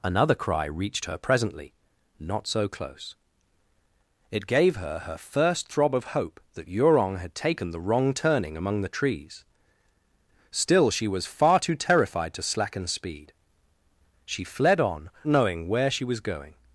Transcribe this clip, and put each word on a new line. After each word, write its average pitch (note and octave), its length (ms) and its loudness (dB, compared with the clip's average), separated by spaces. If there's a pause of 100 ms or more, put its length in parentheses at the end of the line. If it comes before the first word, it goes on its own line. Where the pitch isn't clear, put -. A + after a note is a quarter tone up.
Another A2 320 2
cry D#2 300 -2
reached D#2+ 400 -6
her F2 120 -8
presently, G#2+ 560 -2 (460)
not F#2 280 -6
so G#2+ 200 -2
close. - 480 -12 (1160)
It A2 160 -6
gave D#3 300 4
her D#2+ 220 -6
her D#2+ 180 -8
first - 540 0
throb D3 220 2
of B2+ 220 -4
hope G#2+ 240 -4 (140)
that D#2+ 160 -14
Yurong G#2 500 4
had F2 160 -10
taken D3+ 360 -4
the E2 100 -8
wrong B2 320 2
turning A2 440 0
among G2 240 -2
the F#2+ 140 -6
trees. E2 480 -4 (1040)
Still E3 400 4
she A2 180 -2
was F#2+ 180 -2
far E3+ 340 4
too E3+ 160 0
terrified A2 580 2
to - 80 -10
slacken G2 460 -4
speed. D2+ 460 -8 (920)
She - 180 -8
fled E3+ 360 2
on, E2 300 -2 (180)
knowing G2+ 400 2
where B2 240 2
she - 120 -6
was B2 160 -2
going. D#2 360 -8 (200)